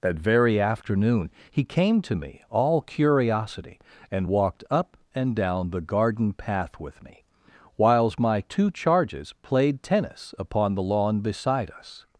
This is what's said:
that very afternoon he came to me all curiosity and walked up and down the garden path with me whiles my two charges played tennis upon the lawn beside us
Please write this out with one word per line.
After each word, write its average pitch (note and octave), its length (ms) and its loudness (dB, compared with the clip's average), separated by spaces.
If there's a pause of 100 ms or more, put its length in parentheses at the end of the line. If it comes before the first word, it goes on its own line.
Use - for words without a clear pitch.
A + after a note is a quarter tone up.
that F2+ 160 -2
very A2 420 2
afternoon G#2 680 0 (200)
he C#3+ 140 -2
came G3+ 400 0
to G#2+ 120 -4
me C#2+ 340 -10
all C#3 320 0
curiosity A#2 960 0 (300)
and F#2+ 200 -2
walked G2 420 0
up E3 280 -2 (160)
and C3 220 -2
down F#2 340 0
the F2+ 120 -4
garden G#2+ 520 0
path - 460 -6
with D2 240 -14
me - 220 -20 (520)
whiles A#2 420 4
my A2 240 2
two G3+ 280 0
charges D#3+ 720 -2
played C3+ 400 0
tennis - 560 -4
upon G2+ 360 0
the G2 80 -2
lawn G#2 380 0
beside G#2+ 500 -2
us - 360 -20 (140)